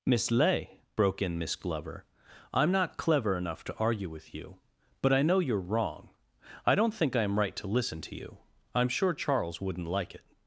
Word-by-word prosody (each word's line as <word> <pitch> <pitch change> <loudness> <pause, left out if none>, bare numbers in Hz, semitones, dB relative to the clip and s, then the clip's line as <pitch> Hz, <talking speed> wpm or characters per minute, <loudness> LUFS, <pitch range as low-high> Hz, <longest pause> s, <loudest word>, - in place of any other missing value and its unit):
"Miss 120 -4 +2
Ley," 115 - +2 0.2
broke 100 -3 +2
in 90 -4 -1
Miss 85 -1 -2
Glover, - - -6 0.5
"I'm 150 - +4
not 185 -2 +1
clever 130 - +2
enough 85 -3 -5
to - - -6
argue 110 -4 0
with 80 -1 -13
you, - - -12 0.4
but 135 - +4
I 135 +1 +5
know 180 +5 +4
you're 125 - 0
wrong. 105 +5 -3 0.5
I - - +5
don't 220 +1 +3
think 150 - 0
I 115 - +4
am 100 0 0
right 105 -2 0
to - - -6
listen 105 -6 -1
to - - -9
you; - - -11 0.4
I'm 125 0 +3
sure 180 +9 +2
Charles 125 - -1
wouldn't 90 -3 -4
like 95 +1 -2
it." - - -17
110 Hz, 200 wpm, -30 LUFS, 95-135 Hz, 0.5 s, I